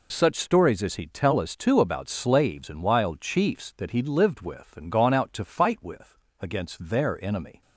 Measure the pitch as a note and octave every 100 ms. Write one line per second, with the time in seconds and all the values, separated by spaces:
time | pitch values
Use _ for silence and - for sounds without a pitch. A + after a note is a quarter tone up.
0 | _ - E3 - - F3+ E3+ F#2+ F#2+ -
1 | E2 - C#3 C#3 E2 - - C4+ F#2+ C2+
2 | C2+ - B2 C3 C3+ C#2+ C2 D#2 F2+ A#2
3 | G2 D2+ - F3+ G3 - - - F2+ A#2
4 | C#3 D3 G#3 C#3+ E2+ C#2 - - D#2+ A2
5 | B2 C3+ A#2 - - - F3+ A#3 F2+ -
6 | - _ _ _ F2+ G2 F2 - E2 A#2
7 | C#3+ F2 F#2+ G2+ G#2+ - _